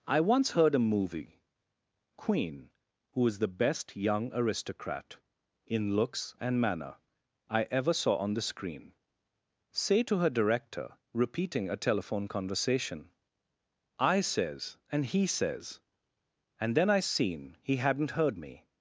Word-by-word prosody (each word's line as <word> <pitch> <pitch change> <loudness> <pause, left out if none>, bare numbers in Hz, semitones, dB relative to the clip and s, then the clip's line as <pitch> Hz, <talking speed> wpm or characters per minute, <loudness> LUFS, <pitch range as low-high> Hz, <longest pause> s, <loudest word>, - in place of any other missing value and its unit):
I 145 +4 +4
once 245 +11 +4
heard 160 -3 +6
a 140 - +5
movie 100 -8 -1 0.8
queen, 70 -4 -2 0.4
who 125 -1 +2
is 105 -3 -2
the 110 - +2
best 90 -2 -1
young 105 +4 0
aristocrat, 115 -4 -3 0.5
in 105 -3 -1
looks 105 - -1
and 125 0 0
manner, 90 - -1 0.5
I 110 0 +2
ever 130 +6 +2
saw 170 - +2
on 100 +1 -2
the 115 - -2
screen, - - -6 0.8
say 205 +4 +3
to 215 -4 0
her 175 -2 +4
director 115 -1 -1 0.2
repeating 125 - -1
a - - -3
telephone 100 -1 -1
conversation 100 - -2 0.9
'I 190 +3 +5
says 175 - -2
and 145 -1 0
he 190 +8 +2
says - - -2 0.8
and 115 +1 -1
then 175 +6 +5
I 205 -1 +6
seen 80 - -1
he 135 0 0
hadn't 140 +2 +1
heard 145 - +1
me.'" 70 -6 -15
120 Hz, 135 wpm, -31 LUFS, 100-155 Hz, 0.9 s, heard